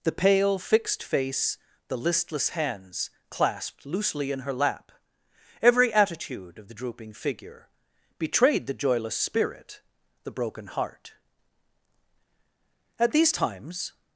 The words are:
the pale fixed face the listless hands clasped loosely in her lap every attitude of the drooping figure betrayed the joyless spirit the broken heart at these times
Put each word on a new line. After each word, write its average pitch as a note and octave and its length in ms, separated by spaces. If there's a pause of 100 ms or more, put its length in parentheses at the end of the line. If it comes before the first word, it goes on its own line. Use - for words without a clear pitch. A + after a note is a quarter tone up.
the E3 80
pale G3 460
fixed - 460
face - 540 (300)
the B2+ 100
listless D3+ 520
hands G#2 600 (180)
clasped - 560
loosely D3 460
in C3+ 80
her C3 140
lap B2+ 380 (720)
every A#3+ 320
attitude C3+ 640
of G#2 100
the A2+ 60
drooping A2+ 400
figure G2+ 560 (480)
betrayed F3 480
the C3 80
joyless A#2 440
spirit - 640 (420)
the C3 80
broken A2 360
heart - 460 (1800)
at A#3 140
these D#4 220
times B2 640 (220)